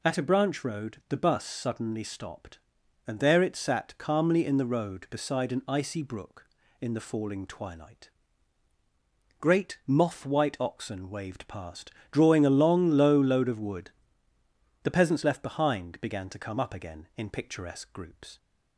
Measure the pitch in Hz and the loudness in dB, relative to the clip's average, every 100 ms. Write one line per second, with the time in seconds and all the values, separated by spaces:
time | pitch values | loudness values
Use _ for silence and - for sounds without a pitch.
0 | 165 165 139 190 202 - 131 104 110 - | 0 -2 2 2 2 -2 -8 -6 -10 -12
1 | _ 139 170 135 - - 131 113 113 110 | _ 0 0 0 -4 -6 -6 -4 -6 -6
2 | 104 - 92 76 - - _ _ _ _ | -8 -12 -12 -14 -20 -20 _ _ _ _
3 | - 107 143 175 185 - - 120 - - | -12 0 4 4 2 -2 -4 -4 -4 -12
4 | - 156 165 165 151 139 123 120 104 92 | -2 0 2 2 2 0 0 -2 -4 -10
5 | - 110 - 131 127 127 - 143 143 165 | -12 -12 -6 -4 -2 -4 -4 -4 -4 -8
6 | 143 110 85 - _ _ _ _ 120 110 | -8 -10 -12 -20 _ _ _ _ -6 -6
7 | - 113 107 98 92 - 98 85 78 _ | -6 -6 -6 -8 -10 -10 -12 -12 -18 _
8 | - _ _ _ _ _ _ _ _ _ | -20 _ _ _ _ _ _ _ _ _
9 | _ _ _ _ 147 185 185 - - 139 | _ _ _ _ 2 2 2 -12 0 2
10 | 170 - 135 143 147 - 127 - - 98 | 2 -2 -2 0 0 -2 -6 -6 -12 -12
11 | 92 101 95 92 - 107 90 - - _ | -10 -10 -10 -12 -14 -12 -12 -14 -20 _
12 | _ 143 160 160 143 135 160 175 180 143 | _ 4 6 8 6 6 6 6 4 6
13 | 143 147 135 131 127 110 104 92 - _ | 6 6 4 2 0 -2 -6 -8 -12 _
14 | _ _ _ _ _ _ _ _ 135 175 | _ _ _ _ _ _ _ _ -2 2
15 | 175 160 147 127 117 - 151 107 87 85 | 4 4 0 -2 -8 -2 0 0 -8 -10
16 | 113 101 95 104 - 110 123 92 85 78 | -8 -6 -8 -12 -8 -6 -6 -8 -12 -14
17 | 82 - 107 - - - 87 - - - | -16 -12 -8 -10 -10 -12 -10 -12 -16 -14
18 | 82 _ - - _ _ _ | -16 _ -20 -20 _ _ _